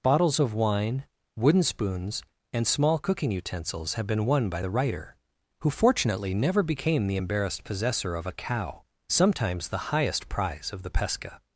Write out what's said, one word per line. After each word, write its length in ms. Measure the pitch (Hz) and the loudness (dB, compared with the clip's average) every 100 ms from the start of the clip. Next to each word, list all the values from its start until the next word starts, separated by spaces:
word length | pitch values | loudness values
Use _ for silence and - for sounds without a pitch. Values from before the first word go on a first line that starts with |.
Bottles 360 | 131 147 175 139 | 4 4 4 2
of 160 | 131 | 0
wine, 480 | 107 110 101 107 131 - _ _ | 2 2 2 0 -2 -6 _ _
wooden 260 | - 123 185 | 2 4 6
spoons, 600 | - - 101 92 92 - - _ _ | 2 0 -2 -2 -4 -8 -12 _ _
and 140 | 117 | -2
small 320 | 117 - 147 160 | 0 2 2 2
cooking 320 | - 190 139 | 0 0 0
utensils 640 | 95 - 87 80 82 82 | -2 -2 -6 -6 -6 -6
have 140 | - 104 | -4 0
been 180 | 107 | 0
won 240 | 107 143 107 | 2 2 2
by 140 | 87 | -2
the 100 | 95 | -2
writer, 460 | 107 139 85 - _ _ _ _ _ | 0 0 -4 -8 _ _ _ _ _
who 120 | 151 | -2
fortunately 640 | - 233 247 113 98 98 | 4 4 4 0 0 -2
never 300 | 95 139 196 | 0 2 0
became 460 | 160 147 160 156 98 | 0 -2 0 0 0
the 80 | |
embarrassed 480 | 98 92 104 98 - | 0 0 0 -2 -4
possessor 500 | - 98 117 120 95 | -8 -4 -2 -2 -4
of 140 | 85 87 | -4 -6
a 60 | |
cow, 500 | - - 120 87 - _ _ - | -8 -6 -4 -4 -10 _ _ -4
sometimes 600 | - 196 - 101 90 - | 2 4 4 -2 -2 -4
the 200 | - - | -6 -2
highest 400 | 151 120 - - | 0 0 -2 -4
prize 400 | - 95 73 - | -4 -2 -4 -8
of 120 | 95 | -8
the 80 | 92 | -2
pesca. 500 | - 101 - - - _ | 0 0 -4 -10 -14 _